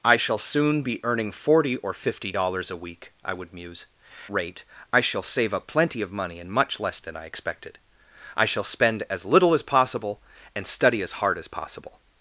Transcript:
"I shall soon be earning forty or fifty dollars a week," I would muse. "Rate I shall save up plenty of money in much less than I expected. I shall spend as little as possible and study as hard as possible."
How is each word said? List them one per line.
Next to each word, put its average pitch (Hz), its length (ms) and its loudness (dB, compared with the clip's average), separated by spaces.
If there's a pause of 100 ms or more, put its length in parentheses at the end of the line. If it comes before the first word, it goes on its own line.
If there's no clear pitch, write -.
"I 120 140 6
shall 113 220 -2
soon 147 420 2
be 123 220 -4
earning 113 280 -2
forty 147 460 4
or 98 160 -4
fifty 107 380 -4
dollars 92 420 0
a 90 40 -6
week," 85 360 -12 (120)
I 95 100 -4
would 90 180 -10
muse. 87 340 -14 (420)
"Rate 92 360 -4 (280)
I 123 80 6
shall 110 220 -2
save 110 320 0
up 92 140 -4
plenty 151 340 0
of 92 100 -6
money 87 280 -6
in 87 100 -12
much 123 300 0
less 98 220 -4
than 80 160 -12
I 80 80 -12
expected. - 540 -10 (580)
I 110 80 4
shall 110 180 -2
spend 113 460 2
as 92 160 -6
little 170 280 6
as 147 100 2
possible 117 580 2 (340)
and 98 100 -4
study 117 360 4
as 90 120 -4
hard 95 240 0
as 82 120 -10
possible." - 500 -10 (220)